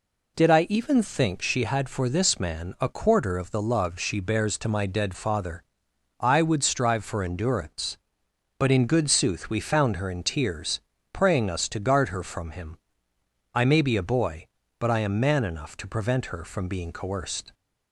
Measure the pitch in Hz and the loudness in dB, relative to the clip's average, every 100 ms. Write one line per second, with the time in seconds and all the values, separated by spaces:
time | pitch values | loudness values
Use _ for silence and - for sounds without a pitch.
0 | _ _ _ - 160 160 170 208 - 262 | _ _ _ 2 6 6 4 -2 2 2
1 | 208 - 120 107 - 127 107 139 135 - | 2 0 0 0 -2 -2 0 -2 -2 -2
2 | 127 151 185 - 87 80 87 - 131 - | 0 2 0 0 -2 -4 -8 -4 -4 0
3 | - 220 107 90 90 107 107 117 90 90 | 2 2 2 -4 -2 -4 0 0 0 -4
4 | - 104 92 110 107 - 110 104 101 104 | -4 -4 0 0 0 -2 -2 0 0 0
5 | 104 - 110 107 90 85 _ _ _ _ | -2 -2 -2 -2 -4 -10 _ _ _ _
6 | _ _ 123 147 165 156 - - 120 113 | _ _ 2 4 4 2 0 0 0 0
7 | - 110 92 90 117 123 - - - - | -2 -4 -2 -2 0 -2 -4 -8 -10 -10
8 | _ _ _ _ _ _ 135 131 120 165 | _ _ _ _ _ _ 4 4 6 2
9 | 147 - 127 85 - 110 - 156 131 95 | 4 2 2 0 -4 -6 0 2 2 0
10 | 95 90 85 151 120 78 - - _ _ | -4 -4 -4 -2 -2 -4 -6 -8 _ _
11 | _ - 190 151 104 82 - 110 104 139 | _ 0 2 4 0 -2 -4 -2 2 2
12 | 123 92 87 - 85 80 82 80 _ _ | 2 -4 -8 -8 -8 -10 -12 -14 _ _
13 | _ _ _ _ _ 120 127 156 139 107 | _ _ _ _ _ 0 4 4 4 0
14 | 85 127 95 80 - _ _ _ 117 113 | 0 0 0 -4 -16 _ _ _ 0 2
15 | 104 104 135 151 101 80 78 - 98 113 | 2 2 2 2 0 -4 -10 -14 -6 -4
16 | 104 127 - 85 82 - 92 95 85 - | 0 -2 -2 -10 -8 -6 -4 -4 -6 -8
17 | 92 98 92 - - _ _ _ _ | -6 -6 -6 -10 -10 _ _ _ _